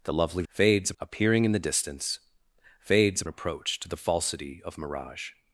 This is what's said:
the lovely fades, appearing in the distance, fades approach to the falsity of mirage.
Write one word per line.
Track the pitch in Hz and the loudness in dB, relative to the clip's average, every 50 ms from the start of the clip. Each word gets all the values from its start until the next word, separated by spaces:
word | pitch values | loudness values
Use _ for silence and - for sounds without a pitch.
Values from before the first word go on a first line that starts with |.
| _ | _
the | - 76 | 0 2
lovely | 80 85 80 - 92 85 | 2 2 2 0 -4 -4
fades, | - _ - 98 107 104 101 92 - - _ | -4 _ 4 4 6 6 4 0 -4 -8 _
appearing | - - - - 107 110 113 113 | -12 -14 -2 0 2 4 4 4
in | 113 110 | 4 2
the | 107 101 | 2 0
distance, | 80 76 69 - - 73 71 69 - - - - _ _ _ _ _ _ _ _ _ - _ _ | 0 -2 -2 -2 -4 -4 -8 -8 -8 -8 -8 -10 _ _ _ _ _ _ _ _ _ -20 _ _
fades | _ - 98 107 107 101 95 - - | _ 4 6 6 6 4 2 -2 -6
approach | 82 78 - - 90 76 67 - - - - | -8 -10 -6 -6 -6 -6 -4 -6 -8 -8 -8
to | - | -8
the | 85 85 | -10 -10
falsity | - - 92 85 85 - - - - 78 71 69 85 - | -4 -2 0 0 0 -2 -4 -6 -8 -10 -12 -14 -12 -14
of | 82 - | -14 -12
mirage. | - 78 71 71 69 65 64 64 - - - _ _ _ _ | -10 -10 -8 -8 -8 -10 -12 -14 -14 -14 -16 _ _ _ _